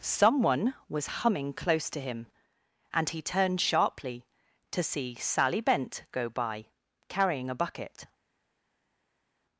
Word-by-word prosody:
Someone 240 +2 +4 0.2
was 150 -1 -3
humming 145 -12 +1
close 160 0 +1
to 150 - -5
him, 120 -3 -6 0.7
and 160 -1 +1
he 165 -1 -6
turned 185 +1 +1
sharply 125 -2 +1 0.5
to 180 - 0
see 135 -6 -3
Sally 130 - +1
Bent 135 - 0
go 125 -2 -2
by, 110 -2 -4 0.4
carrying 165 -10 0
a - - -4
bucket. - - -5
145 Hz, 120 wpm, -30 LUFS, 125-185 Hz, 0.7 s, Someone